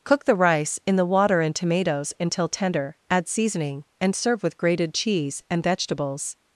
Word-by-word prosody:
Cook 285 0 +2
the 260 -4 +5
rice 165 -5 +3
in 195 - +3
the 185 -1 +3
water 190 -1 +4
and 155 -1 -1
tomatoes 170 -4 0
until 170 -1 -1
tender, 160 -6 -2
add 180 -2 +2
seasoning, 160 -11 -2
and 190 +1 +1
serve 240 -2 0
with 170 -1 -3
grated 170 -2 0
cheese 165 -10 -1
and 175 -2 -2
vegetables. 150 -6 -2
175 Hz, 175 wpm, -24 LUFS, 155-190 Hz, -, the